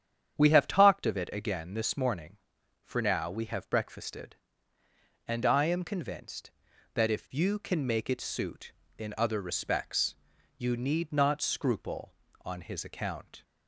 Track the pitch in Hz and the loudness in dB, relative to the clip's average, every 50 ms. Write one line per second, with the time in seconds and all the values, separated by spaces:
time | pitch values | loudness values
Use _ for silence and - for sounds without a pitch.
0 | _ _ _ _ _ _ _ - 147 147 156 147 - - - 190 202 202 190 _ | _ _ _ _ _ _ _ 4 4 8 8 6 6 6 6 8 8 8 8 _
1 | - 117 98 95 87 - - 107 107 110 95 85 80 87 98 110 107 - - 139 | -2 0 0 0 -4 -4 -6 -6 -4 -2 -4 -4 -4 -6 -4 -4 -4 -2 -2 0
2 | 131 127 107 85 78 - - _ _ _ _ _ _ _ _ _ _ _ - 123 | 0 0 0 -2 -8 -14 -18 _ _ _ _ _ _ _ _ _ _ _ -4 0
3 | 117 104 95 85 80 87 95 110 113 - 117 98 - _ - 113 110 - - 104 | 2 2 2 2 0 -4 -4 -4 -4 -4 -4 -6 -2 _ 0 0 0 -2 -10 -12
4 | - - - - - - - _ _ _ _ _ _ _ _ _ _ _ _ _ | -12 -10 -10 -10 -12 -12 -16 _ _ _ _ _ _ _ _ _ _ _ _ _
5 | _ _ _ _ _ - 117 120 117 120 127 143 147 165 175 180 170 - 202 185 | _ _ _ _ _ -6 -4 0 4 4 4 4 4 2 0 -2 -2 -4 -6 -6
6 | 135 101 87 76 - - - - - - _ _ _ _ _ - _ _ _ 120 | -4 -6 -8 -8 -10 -12 -14 -14 -14 -18 _ _ _ _ _ -20 _ _ _ 0
7 | 110 110 110 98 - _ - 139 175 196 208 208 - - 185 160 139 123 113 113 | 2 2 2 -2 -4 _ -2 0 0 0 0 -2 -2 -2 0 0 2 0 0 0
8 | - - 127 - - - - - 104 87 - - - - _ _ _ _ _ - | 0 -2 -4 -4 -4 -8 -4 -4 -4 -4 -6 -10 -18 -20 _ _ _ _ _ -10
9 | 110 107 - - 117 110 110 104 92 90 - - - - 95 78 - _ - - | -10 -8 -2 -2 -2 0 0 -2 -4 -4 -6 -6 -2 -2 -2 -2 -2 _ -4 -4
10 | - - - _ _ _ _ _ _ _ _ _ 123 123 120 117 123 135 151 165 | -4 -4 -6 _ _ _ _ _ _ _ _ _ -2 -2 0 0 0 0 0 -2
11 | 170 - 151 143 139 143 147 - - - - - - 131 113 - - 92 82 78 | -2 -2 0 2 2 2 2 -2 -4 -6 -4 0 0 0 0 0 -2 -6 -6 -6
12 | - - _ _ _ _ _ _ _ 90 92 90 85 - 101 85 - 90 - - | -8 -12 _ _ _ _ _ _ _ -8 -8 -8 -8 -8 -8 -8 -8 -12 -8 -6
13 | 113 98 87 73 - _ - - _ _ _ _ _ | -4 -4 -4 -6 -12 _ -20 -20 _ _ _ _ _